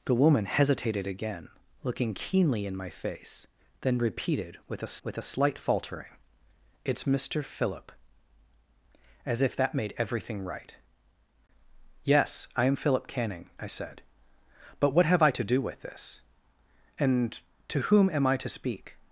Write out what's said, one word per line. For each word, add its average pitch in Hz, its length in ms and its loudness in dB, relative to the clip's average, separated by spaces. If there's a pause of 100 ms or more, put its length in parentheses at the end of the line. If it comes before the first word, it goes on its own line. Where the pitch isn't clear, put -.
The 127 100 2
woman 127 300 6
hesitated 117 600 0
again, 98 440 -6 (340)
looking 117 320 -2
keenly 143 500 2
in 98 100 -4
my 92 140 -6
face, - 560 -8 (360)
then 123 180 0
repeated 110 580 -2 (100)
with 110 140 -6
a - 220 -4
with 110 140 -6
a - 160 -8
slight 143 260 0
faltering, 92 540 -2 (720)
"It's - 240 -2
Mister 139 340 0
Philip?" - 520 -4 (1300)
as 120 160 0
if 131 140 2
that 135 240 0
made 107 180 -4
everything 107 460 -2
right. - 340 -10 (1300)
"Yes; - 540 2
I 123 80 4
am 139 100 4
Philip 135 320 0
Canning," 101 420 -4 (120)
I 107 80 -8
said; 80 340 -8 (760)
"but 143 160 2
what 170 100 6
have 160 160 4
I 151 120 6
to 110 120 -2
do 123 160 2
with 101 220 -6
this? - 380 -12 (800)
and 127 420 2 (280)
to 143 140 0
whom 202 260 6
am 139 160 2
I 131 120 4
to - 120 -6
speak?" - 480 -6 (140)